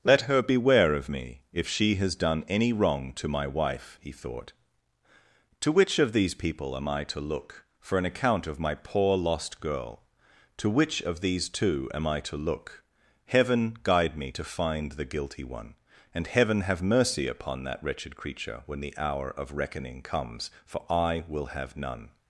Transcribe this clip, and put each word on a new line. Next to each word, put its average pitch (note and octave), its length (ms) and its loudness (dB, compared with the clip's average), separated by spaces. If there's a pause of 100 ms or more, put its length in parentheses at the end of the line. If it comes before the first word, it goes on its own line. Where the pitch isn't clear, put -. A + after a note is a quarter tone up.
"Let C#3 180 8
her C3+ 200 4
beware A#2+ 540 6
of C#2+ 160 -4
me, B1 320 -8 (100)
if F2 160 -2
she G#2+ 280 4
has F#2+ 200 0
done D#2+ 320 0
any A2+ 240 2
wrong D2 420 0
to - 140 -6
my C#2+ 180 -2
wife!" C#2 540 -4
he C#2+ 120 -12
thought. A#1+ 420 -12 (1080)
"To D#3+ 100 2
which F#3 260 6
of C3 160 4
these G2 220 4
people D2 420 -4
am C#2 100 -4
I D2 180 -2
to - 140 -8
look D2 460 -6 (140)
for - 180 -2
an F#2 80 2
account F#2+ 400 0
of D2+ 140 -6
my D2+ 160 -2
poor G2 420 2
lost E2 420 -2
girl? B1+ 440 -6 (540)
To G#2+ 120 0
which D3 320 2
of E2+ 200 -4
these F#2 280 -2
two D2 460 0
am D#2 100 -2
I D2+ 160 0
to - 160 -8
look! D2+ 460 -6 (420)
Heaven A#2 560 2
guide F2 340 4
me C#2 160 -6
to - 120 -10
find D#2 480 -4
the D2 140 -6
guilty C#2 380 -8
one; A#1 320 -12 (380)
and E2+ 120 -4
Heaven A2 360 4
have F2+ 200 -2
mercy G#2 440 2
upon C2 380 -6
that C2 180 -6
wretched C#2 340 -6
creature C2+ 500 -10
when C#2+ 160 -8
the C#2+ 160 -8
hour C#2 320 -2
of C#2 240 -8
reckoning C2+ 480 -6
comes; A#1+ 480 -6 (160)
for - 240 -8
I E2+ 360 2
will D2+ 200 -4
have C2+ 320 -8
none." B1 320 -8 (200)